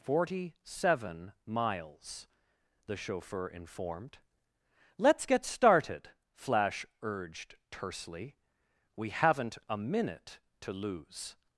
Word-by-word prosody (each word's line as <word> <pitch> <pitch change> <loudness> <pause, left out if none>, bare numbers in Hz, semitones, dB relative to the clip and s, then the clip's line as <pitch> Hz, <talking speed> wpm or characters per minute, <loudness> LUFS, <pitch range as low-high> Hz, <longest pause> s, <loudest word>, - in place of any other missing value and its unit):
"Forty 175 +3 0
seven 105 - 0
miles," 105 -9 -4 0.6
the - - -4
chauffeur 95 -2 -6
informed. 85 0 -10 0.8
"Let's 305 +3 +6
get 255 -2 +4
started," 210 - +5 0.2
Flash - - +1 0.2
urged 95 -7 -7
tersely. - - -9 0.6
"We 110 +1 -5
haven't 135 -4 +3
a 110 - -2
minute 195 - -3 0.2
to - - -6
lose." 95 -6 -8
110 Hz, 95 wpm, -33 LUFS, -, 0.8 s, Let's